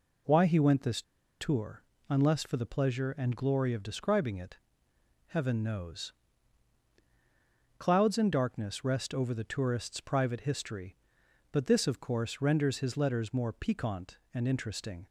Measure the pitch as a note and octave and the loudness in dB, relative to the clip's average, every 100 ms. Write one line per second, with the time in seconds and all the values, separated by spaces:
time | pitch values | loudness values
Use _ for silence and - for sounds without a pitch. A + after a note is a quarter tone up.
0 | _ _ - D#3 F3+ E3 C#3+ C#3 B2 A2 | _ _ 4 6 6 6 6 4 2 -4
1 | - _ _ _ - C3 G#2 G#2 _ _ | -8 _ _ _ -2 -2 -2 -12 _ _
2 | _ C#3 C#3+ D#3 - C3+ A#2 - C3+ B2 | _ 2 4 2 -2 -4 -2 0 0 0
3 | C3 C3+ B2 A#2+ C3 C3+ B2+ A#2 G2 - | -4 -2 -2 0 0 2 0 -2 -6 -6
4 | - G#3 B2+ F#2+ F2+ - _ _ _ _ | 0 0 0 -6 -10 -16 _ _ _ _
5 | _ _ _ E3+ C3 A#2 A2 G#2+ E2+ E2+ | _ _ _ -2 0 0 -2 -4 -8 -10
6 | - _ _ _ _ _ _ _ _ _ | -14 _ _ _ _ _ _ _ _ _
7 | _ _ _ _ _ _ _ _ - F3+ | _ _ _ _ _ _ _ _ 2 4
8 | G#3+ A3+ G#3+ D3 B2+ - G2+ - C3 C3 | 4 2 2 2 0 -2 -8 -4 -2 -2
9 | - C3+ B2 A2+ A2 - B2+ A#2+ - - | -2 -2 -2 -4 -4 -2 0 -2 -4 -12
10 | - C#3 C3 A#2 D3 C3+ - G#2 F2+ _ | -2 0 0 -2 -4 -6 -6 -10 -10 _
11 | _ _ _ _ _ D3 B2+ A#3 - A#2+ | _ _ _ _ _ -4 2 2 2 -4
12 | - A#2+ A#2 - C#3 D#3 C#3+ - C3 C#3 | -2 -2 -2 -2 2 2 2 0 -4 0
13 | C#3+ A#2+ A2 B2+ A#2 - - G#3+ A#2 F#2+ | 0 0 -2 -2 -2 -4 -4 -2 -2 -4
14 | F#2 - _ - A#2+ B2+ A2 - A2 F2 | -10 -20 _ -4 0 0 -2 -8 -10 -12
15 | G2+ | -12